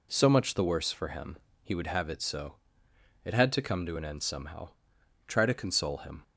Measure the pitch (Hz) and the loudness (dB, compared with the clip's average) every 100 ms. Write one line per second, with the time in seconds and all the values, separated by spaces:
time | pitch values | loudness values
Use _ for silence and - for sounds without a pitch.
0 | _ - 139 135 - - 87 82 - - | _ 4 6 6 4 0 2 2 -2 -6
1 | 80 - - - _ _ - 87 80 90 | -6 -6 -10 -14 _ _ -6 -4 -2 -2
2 | 80 - - 73 73 - _ _ _ _ | -2 -6 -6 -6 -10 -14 _ _ _ _
3 | _ _ - 110 131 135 - 92 85 82 | _ _ -2 4 4 4 -2 -2 -2 -4
4 | 78 76 - 73 73 78 - _ _ _ | -6 -6 -6 -6 -10 -12 -14 _ _ _
5 | _ _ - - 110 123 98 - 73 71 | _ _ -2 2 2 2 -2 0 -2 -4
6 | 69 76 - | -8 -14 -16